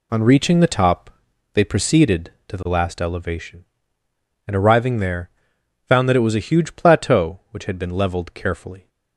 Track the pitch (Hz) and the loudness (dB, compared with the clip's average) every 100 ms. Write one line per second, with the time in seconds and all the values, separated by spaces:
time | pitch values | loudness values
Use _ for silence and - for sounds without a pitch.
0 | _ 113 110 139 - 175 170 - 90 87 | _ 0 4 4 4 2 2 2 0 0
1 | - _ _ _ _ - 101 104 - 160 | -6 _ _ _ _ -2 -2 -2 0 2
2 | 143 90 85 _ _ 95 90 87 85 - | 4 0 -4 _ _ -8 -2 -2 -2 -4
3 | 85 87 87 85 - 87 _ _ _ _ | -6 -6 -6 -8 -10 -20 _ _ _ _
4 | _ _ _ _ - 98 104 117 127 120 | _ _ _ _ -6 0 2 2 0 -4
5 | 95 87 90 _ _ _ _ _ _ 127 | -4 -6 -10 _ _ _ _ _ _ 0
6 | 127 127 113 107 - 165 160 - 175 160 | 2 0 0 -2 -2 -2 -2 0 2 2
7 | - 113 82 95 _ 101 - 92 90 90 | 2 0 0 -8 _ -12 -10 -8 -6 -4
8 | 98 90 87 - 98 85 95 92 _ _ | -4 -4 -8 -8 -6 -6 -10 -18 _ _
9 | _ | _